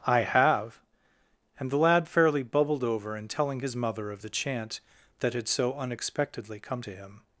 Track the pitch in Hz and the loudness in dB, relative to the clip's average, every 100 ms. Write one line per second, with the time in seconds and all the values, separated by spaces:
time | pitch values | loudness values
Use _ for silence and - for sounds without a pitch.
0 | - 123 110 127 143 120 113 - _ _ | 4 2 4 4 6 2 -4 -14 _ _
1 | _ _ _ _ _ - 131 139 165 170 | _ _ _ _ _ -8 -4 2 4 4
2 | 160 - 160 143 120 143 147 147 123 113 | 4 4 4 4 0 2 2 0 0 -2
3 | 104 107 107 - 143 135 135 120 117 107 | -4 -8 -6 -2 -2 -2 -4 -2 -2 -2
4 | 104 101 107 - 143 123 110 - _ _ | -8 -8 -8 -6 -4 -6 -6 -12 _ _
5 | _ _ 127 120 113 - 123 139 127 120 | _ _ -2 -2 -2 0 0 0 -6 -6
6 | - - 143 - 107 107 - 123 113 95 | -6 -2 -2 -4 -10 -12 -6 -6 -6 -12
7 | 98 104 _ _ | -14 -18 _ _